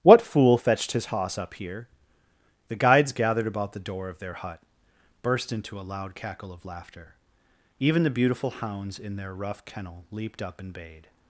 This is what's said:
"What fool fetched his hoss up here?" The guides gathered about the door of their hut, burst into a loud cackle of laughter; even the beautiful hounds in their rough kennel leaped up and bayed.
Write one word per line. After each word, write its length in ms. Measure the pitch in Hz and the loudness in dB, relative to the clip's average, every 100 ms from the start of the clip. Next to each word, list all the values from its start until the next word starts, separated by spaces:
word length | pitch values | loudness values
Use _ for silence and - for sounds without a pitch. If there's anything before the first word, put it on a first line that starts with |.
"What 180 | - 233 | 12 10
fool 360 | - 151 127 120 | 8 4 6 6
fetched 380 | - 110 - | 2 0 -2
his 120 | 120 - | -6 -4
hoss 320 | 110 101 - | -4 -4 -6
up 180 | 95 - | -10 -10
here?" 340 | 92 98 120 _ _ _ _ _ _ _ _ | -12 -12 -16 _ _ _ _ _ _ _ _
The 60 | 107 | 2
guides 360 | 127 135 143 | 6 6 4
gathered 360 | 123 113 113 110 | -2 0 0 -2
about 260 | 104 101 | -4 -6
the 60 | 104 | -8
door 280 | 95 95 92 | -10 -8 -10
of 120 | 87 | -10
their 160 | 92 | -12
hut, 260 | 85 92 82 _ _ _ _ _ _ | -12 -14 -14 _ _ _ _ _ _
burst 300 | 120 123 - | -2 -2 -2
into 280 | 110 - 101 | -8 -8 -12
a 20 | |
loud 320 | 95 98 98 | -10 -10 -10
cackle 380 | 92 107 92 98 | -10 -12 -12 -14
of 120 | 87 | -14
laughter; 520 | 92 85 - - 80 _ _ _ _ _ _ _ | -14 -14 -16 -20 -20 _ _ _ _ _ _ _
even 240 | 139 165 | 0 2
the 60 | 160 | 0
beautiful 400 | 123 123 123 131 | 2 0 0 -6
hounds 500 | - 110 101 98 95 | -6 -8 -6 -8 -10
in 160 | 104 98 | -10 -10
their 180 | 95 | -10
rough 320 | 95 101 101 - | -10 -10 -10 -14
kennel 400 | 107 92 87 82 | -14 -14 -16 -14
leaped 300 | 107 110 - | -10 -10 -10
up 200 | 95 90 | -12 -10
and 140 | 95 | -14
bayed. 340 | 87 82 80 78 _ | -14 -18 -20 -20 _